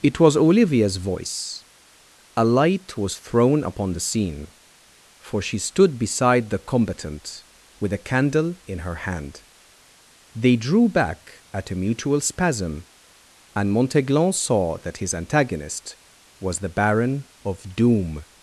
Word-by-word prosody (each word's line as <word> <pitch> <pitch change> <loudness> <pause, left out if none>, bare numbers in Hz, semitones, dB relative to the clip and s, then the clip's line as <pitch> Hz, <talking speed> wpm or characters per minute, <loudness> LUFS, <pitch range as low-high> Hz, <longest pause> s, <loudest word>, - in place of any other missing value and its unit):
It 145 - +2
was 160 -3 +8
Olivia's 150 - +5
voice; 90 -1 -6 0.7
a 115 - +3
light 155 +11 +2
was 100 -3 -4
thrown 125 +6 +3
upon 100 -7 -4
the 85 - -8
scene, 90 -6 -2 0.7
for - - -5
she - - -4
stood 190 -10 +3
beside 125 0 +2
the 100 - -2
combatant 95 - -4 0.3
with 105 -1 -3
a 100 - -3
candle 145 - 0
in 95 -5 -9
her 85 +1 -8
hand. 75 -4 -8 0.9
They 125 +2 +5
drew 185 - +3
back - - -2
at - - -7
a 95 - -6
mutual 115 +9 -1
spasm, 120 - -2 0.7
and 100 0 0
Montaiglon 140 - +2
saw 85 - +1
that - - -10
his 95 -2 -3
antagonist 85 - -2 0.4
was 90 -2 -4
the 95 - -6
Baron 110 +9 +1 0.2
of 95 0 -8
Doom! 95 -10 +1
110 Hz, 135 wpm, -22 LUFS, 95-140 Hz, 0.9 s, was